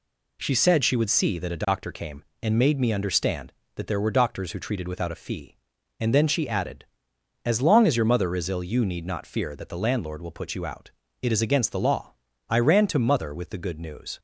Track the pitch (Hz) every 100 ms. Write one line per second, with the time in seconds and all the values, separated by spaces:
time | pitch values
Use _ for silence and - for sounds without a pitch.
0 | _ _ _ _ - 127 180 165 - 120
1 | 110 - 165 87 87 82 95 95 95 -
2 | 80 73 _ _ 110 110 135 143 120 101
3 | 98 - 120 78 64 _ _ - 101 101
4 | 107 117 123 - 90 92 - 98 87 90
5 | 87 80 - 92 71 _ _ _ _ _
6 | 113 135 156 - 151 107 90 67 - _
7 | _ _ _ _ - 113 139 220 208 117
8 | 110 120 92 90 85 92 90 120 101 87
9 | 82 87 - 117 80 71 80 87 110 127
10 | 78 76 85 - 87 92 82 62 - _
11 | _ _ 123 107 110 139 - 95 120 135
12 | - _ _ _ _ 117 120 196 214 143
13 | 117 143 73 76 87 92 92 80 82 69
14 | 52 -